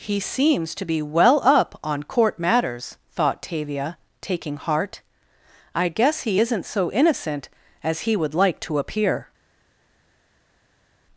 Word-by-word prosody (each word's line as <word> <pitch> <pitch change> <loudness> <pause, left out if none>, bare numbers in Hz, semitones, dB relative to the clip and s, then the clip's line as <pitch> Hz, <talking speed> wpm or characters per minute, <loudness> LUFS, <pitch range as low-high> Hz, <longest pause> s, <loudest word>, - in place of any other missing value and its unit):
"He 205 -1 -2
seems 260 - +1
to 195 - -6
be 160 -2 -1
well 170 - +5
up 275 +4 +4
on 150 -2 -2
court 220 - +1
matters," 170 - 0 0.2
thought - - 0
Tavia, 150 0 -5 0.2
taking 165 -6 -5
heart. 160 +5 -2 0.7
"I 180 +1 +2
guess 270 - +2
he 210 -4 +1
isn't 230 -5 +1
so 190 -5 -1
innocent 210 - +1 0.3
as 160 +7 -3
he 225 - +3
would 155 -6 -2
like 185 +1 +2
to 155 -3 -3
appear." 210 +9 -1
175 Hz, 135 wpm, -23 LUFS, 155-225 Hz, 0.7 s, well